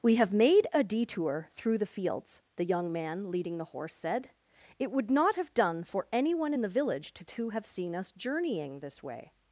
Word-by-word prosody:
"We 230 -1 +7
have 225 -4 +4
made 285 - +8
a 305 -3 +6
detour 180 - -2
through 225 -1 0
the 210 - 0
fields," 190 -4 -5
the 175 - -1
young 175 -2 0
man 165 +4 -4
leading 180 -1 -3
the 165 +1 -8
horse 155 +1 -8
said. 235 +10 -4 0.5
"It 265 +1 -3
would 270 -3 0
not 315 +10 +5
have 365 -4 -4
done 170 -7 +2
for 190 +1 -4
anyone 300 +5 +2
in 270 -5 +1
the 210 - 0
village 190 - -1
to 180 - -14
to 230 +6 -5
have 220 -1 -5
seen 175 -2 -5
us 185 +1 -6
journeying 225 - -3
this 140 -1 -12
way." - - -12
210 Hz, 210 wpm, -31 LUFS, 170-255 Hz, 0.5 s, made